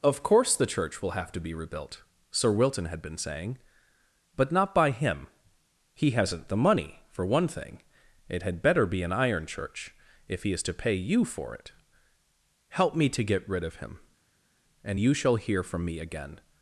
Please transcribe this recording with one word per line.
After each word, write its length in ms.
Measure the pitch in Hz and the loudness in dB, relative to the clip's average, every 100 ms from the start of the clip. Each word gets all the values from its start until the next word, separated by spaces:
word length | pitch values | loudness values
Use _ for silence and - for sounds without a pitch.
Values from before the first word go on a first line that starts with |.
"Of 200 | 143 139 | 4 2
course, 320 | - 220 254 | 4 4 6
the 100 | - | 2
church 360 | 123 - 80 - | 2 0 -4 -4
will 100 | 92 | -4
have 200 | 92 87 | -4 -6
to 80 | 92 | -8
be 140 | 82 | -6
rebuilt," 480 | 80 80 78 71 - _ _ _ | -8 -8 -8 -10 -16 _ _ _
Sir 200 | - 117 | 0 2
Wilton 340 | 104 135 120 | 4 2 2
had 180 | 82 80 | -6 -6
been 160 | 78 80 | -8 -8
saying; 400 | 80 73 95 127 _ _ _ _ _ _ _ - | -8 -6 -6 -8 _ _ _ _ _ _ _ -2
"but 140 | 143 | 2
not 220 | 175 196 | 2 4
by 180 | 180 156 | 4 4
him. 360 | 117 135 71 65 _ _ _ _ _ _ | 2 0 -2 -8 _ _ _ _ _ _
He 180 | - 143 | 0 2
hasn't 360 | 117 95 85 - | 4 0 -2 -4
the 160 | 98 | 2
money, 400 | 156 180 73 - _ | 4 2 -2 -14 _
for 160 | - | -4
one 240 | 92 135 175 | 0 2 0
thing; 340 | - - - _ _ _ _ - | -4 -14 -16 _ _ _ _ -8
it 120 | 87 | -4
had 200 | 95 85 | -4 0
better 240 | 147 175 | 2 4
be 180 | 98 92 | 2 0
an 80 | 87 | -2
iron 340 | 95 131 90 | 0 0 0
church, 480 | 80 - 71 - - _ _ _ - | -4 -10 -10 -12 -16 _ _ _ -8
if 140 | 90 | -4
he 100 | 104 | -2
is 100 | 90 | -2
to 100 | - | -4
pay 200 | 85 120 | -4 -2
you 320 | 95 95 226 | -2 0 0
for 280 | 214 - 62 | 0 -4 -10
it. 200 | 58 - - _ _ _ _ _ _ _ _ _ | -12 -16 -20 _ _ _ _ _ _ _ _ _
Help 260 | - 180 | 0 2
me 140 | 160 143 | 4 2
to 160 | - | 2
get 220 | 107 98 - | 0 0 0
rid 160 | 92 | -4
of 120 | 82 - | -4 -8
him, 220 | 55 - _ _ _ _ _ _ _ _ | -14 -14 _ _ _ _ _ _ _ _
and 180 | 101 98 | -6 0
you 140 | 120 | 2
shall 240 | 143 135 117 | 4 2 0
hear 260 | - 95 | 0 -2
from 220 | 90 87 | -2 -4
me 140 | 85 82 | -4 -6
again. 420 | 80 80 71 - _ _ | -8 -10 -12 -16 _ _